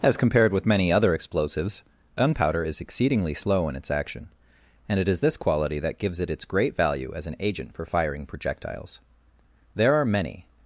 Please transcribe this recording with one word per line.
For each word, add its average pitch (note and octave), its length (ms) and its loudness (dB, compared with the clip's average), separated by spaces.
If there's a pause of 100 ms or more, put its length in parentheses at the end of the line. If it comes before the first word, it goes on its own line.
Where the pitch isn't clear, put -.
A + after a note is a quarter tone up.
As C3 140 4
compared A2+ 340 4
with F#2+ 140 0
many G2 260 4
other G2 220 4
explosives, D#2 720 -2 (320)
gunpowder E2 480 0
is D#2+ 180 -4
exceedingly A2+ 520 0
slow F#2+ 340 0
in C2+ 80 -4
its C#2 160 -8
action, D2 380 -4 (580)
and G2 140 2
it F2+ 80 2
is F2+ 120 2
this D3+ 180 2
quality D2+ 400 0
that D2+ 200 -4
gives F2+ 220 -4
it E2+ 80 -2
its - 160 -6
great G#2 320 0
value D2 380 0
as E2 120 -8
an D#2 140 -8
agent F2 320 -4
for E2 140 -10
firing D2+ 400 -2
projectiles. - 760 -8 (760)
There A#2+ 200 4
are D3+ 100 2
many G2+ 420 -2 (180)